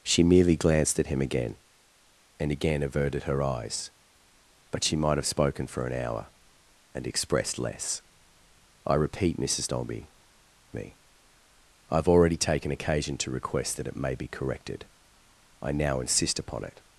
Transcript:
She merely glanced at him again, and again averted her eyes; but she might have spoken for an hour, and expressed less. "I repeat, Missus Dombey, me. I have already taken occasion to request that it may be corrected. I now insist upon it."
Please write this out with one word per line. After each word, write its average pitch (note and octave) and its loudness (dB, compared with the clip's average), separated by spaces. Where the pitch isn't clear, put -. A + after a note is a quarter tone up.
She - 4
merely F2 8
glanced D#2 4
at D2+ 0
him C2+ -2
again, B1 -2
and D2+ -2
again D2 0
averted C#2 -2
her C#2 -2
eyes; B1 -6
but - -4
she - 0
might D2+ 2
have C#2 -4
spoken C#2 0
for - -6
an B1 -6
hour, A#1 -6
and C2 -8
expressed - -2
less. - -6
"I D2 4
repeat, D#2 0
Missus - -2
Dombey, A#1 -6
me. G1+ -10
I D2+ 2
have D#2+ 2
already F2 8
taken D2+ 0
occasion D2 -2
to - -6
request - -4
that - -6
it - -10
may C2+ -4
be B1+ -8
corrected. - -8
I C#2 -4
now D2 0
insist - -2
upon - -8
it." - -14